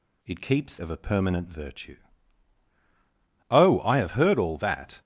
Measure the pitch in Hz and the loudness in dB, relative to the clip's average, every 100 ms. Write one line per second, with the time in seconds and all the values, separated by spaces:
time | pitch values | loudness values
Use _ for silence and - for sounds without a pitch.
0 | _ _ - 90 - 135 147 - 82 80 | _ _ -12 -12 -2 -2 -2 -12 -8 -10
1 | - 101 95 90 90 82 71 - - 67 | -4 -2 0 -2 -6 -12 -14 -14 -18 -20
2 | _ _ _ _ _ _ _ _ _ _ | _ _ _ _ _ _ _ _ _ _
3 | _ _ _ _ _ 127 185 143 107 131 | _ _ _ _ _ 6 6 4 2 0
4 | 107 120 180 156 85 78 104 - 67 - | 0 0 2 2 0 -2 -4 -4 -10 -20